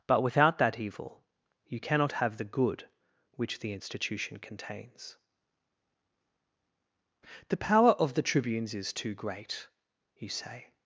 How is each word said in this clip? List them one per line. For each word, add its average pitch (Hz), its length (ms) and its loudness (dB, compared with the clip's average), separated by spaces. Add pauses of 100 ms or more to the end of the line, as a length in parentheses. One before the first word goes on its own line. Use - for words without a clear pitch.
But 120 140 4
without 147 360 6
that 117 220 2
evil - 440 -10 (420)
you 120 140 -8
cannot 147 340 2
have 110 240 -2
the 117 60 -6
good 107 440 0 (440)
which - 280 -6
the 110 120 -6
institution - 680 -8
contains. - 800 -14 (2250)
The 180 100 0
power 220 340 6
of 147 220 2
the 156 80 2
Tribunes 113 520 0
is 98 180 -6
too 110 220 -6
great 104 540 -10 (500)
you 107 120 -10
say. - 420 -12 (140)